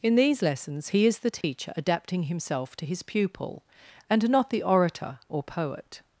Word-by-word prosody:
In 230 +1 +4
these 270 +1 +5
lessons 150 -2 -2
he 200 +2 +5
is 230 -2 +4
the 235 - 0
teacher 150 - -5
adapting 175 +2 -1
himself 135 -6 -4
to - - -7
his 175 0 -5
pupil, 205 -4 -3 0.5
and 220 +2 +4
not 265 0 +4
the 225 - -1
orator 175 -8 +2
or 150 -2 -4
poet. 150 -1 -7
175 Hz, 175 wpm, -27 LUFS, 150-220 Hz, 0.5 s, these